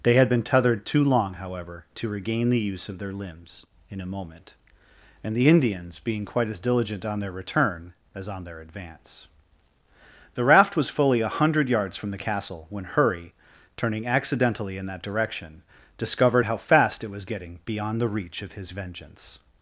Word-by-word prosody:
They 120 - +6
had 130 0 +7
been 120 -1 +3
tethered 120 -3 +2
too 150 -1 +3
long, 120 -9 +2
however, 90 -1 -11
to 115 - -5
regain 115 +4 -2
the 120 -1 +3
use 100 -3 -5
of 100 - -9
their 100 +1 -8
limbs 85 -4 -12 0.2
in 95 -1 -9
a - - -10
moment, 90 -4 -11 0.7
and 110 0 -4
the 125 +4 +4
Indians 105 - +3
being 110 -3 -4
quite 120 +3 -1
as 110 -4 -6
diligent 110 -2 -1
on 105 -1 -3
their 100 -1 -6
return 90 -1 -1 0.2
as 95 +1 -9
on 95 -3 -8
their 85 -2 -13
advance, 80 0 -13 1.1
the 120 - -2
raft 195 - +8
was 150 -5 +1
fully 135 -5 +3
a 110 - -1
hundred 155 -1 +2
yards 105 -6 0
from 105 - -6
the 100 - -7
castle 100 -5 -5
when 100 -3 -9
Hurry, 85 -1 +1 0.4
turning 115 0 -3
accidentally 120 -7 0
in 95 - -8
that 95 -2 -10
direction, 105 -6 -4 0.4
discovered 125 -1 +3
how 115 0 -2
fast - - +4
it 110 - -7
was 100 -1 -7
getting 90 -5 -9
beyond 110 +1 -4
the 120 - +1
reach 105 -4 -6
of 100 - -13
his 95 -4 -10
vengeance. 90 -2 -12
105 Hz, 185 wpm, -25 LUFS, 95-120 Hz, 1.1 s, raft